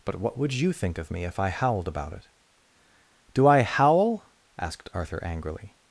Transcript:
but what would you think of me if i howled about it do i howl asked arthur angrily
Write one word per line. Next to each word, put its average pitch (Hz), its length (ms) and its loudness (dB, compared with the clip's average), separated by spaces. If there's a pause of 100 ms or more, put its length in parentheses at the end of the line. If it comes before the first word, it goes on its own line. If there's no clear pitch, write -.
but 98 100 -4
what 95 220 -4
would 139 160 -2
you 156 200 0
think 90 240 -4
of 82 140 -10
me 87 140 -6
if 87 140 -6
i 98 100 0
howled 101 380 -2
about 76 260 -8
it 92 140 -18 (1040)
do 135 140 6
i 143 140 8
howl 175 640 4 (340)
asked - 360 -10
arthur 82 300 -6
angrily 82 520 -8 (160)